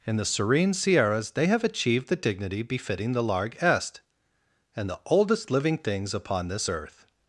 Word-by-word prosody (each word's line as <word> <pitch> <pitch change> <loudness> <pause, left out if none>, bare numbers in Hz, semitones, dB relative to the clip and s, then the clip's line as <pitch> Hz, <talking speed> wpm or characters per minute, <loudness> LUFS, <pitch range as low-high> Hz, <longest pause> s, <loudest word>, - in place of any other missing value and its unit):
In 110 -1 -1
the 105 - -2
serene 140 - +3
Sierras 110 - +3
they 145 +7 +1
have 230 +6 +3
achieved 130 - 0
the - - +2
dignity 100 - -3
befitting 115 -3 -4
the 120 -2 0
larg 105 0 -3
est - - +2 0.7
and 105 -4 -5
the 90 - -8
oldest 220 +2 +2
living 160 +5 +2
things 100 -4 -4
upon 95 -3 -4
this 100 +4 -2
earth. - - -8
115 Hz, 175 wpm, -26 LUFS, 100-160 Hz, 0.7 s, serene